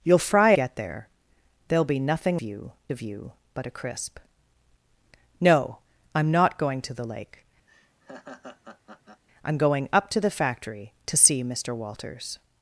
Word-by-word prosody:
You'll 180 +1 +5
fry 205 +4 +5
get 130 -9 +1
there. - - -11 0.6
There'll 165 0 +1
be 145 -2 -2
nothing 160 +5 -2
you 105 -4 -13 0.2
of 130 - -7
you 105 -2 -13 0.2
but - - -9
a - - -14
crisp." - - -9 1.2
"No, - - +3 0.3
I'm 155 +1 0
not 180 +2 +3
going 135 -3 -3
to 130 0 -10
the 120 -1 -10
Lake. 110 -2 -15 2.0
I'm 150 +2 -3
going 145 -2 0
up 200 +1 +2
to 220 - -1
the 205 -2 -1
factory 110 -7 -6
to - - -5
see 145 -4 +8
Mister 125 -1 -6
Walters." 105 -2 -12
145 Hz, 145 wpm, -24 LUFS, 120-165 Hz, 2.0 s, see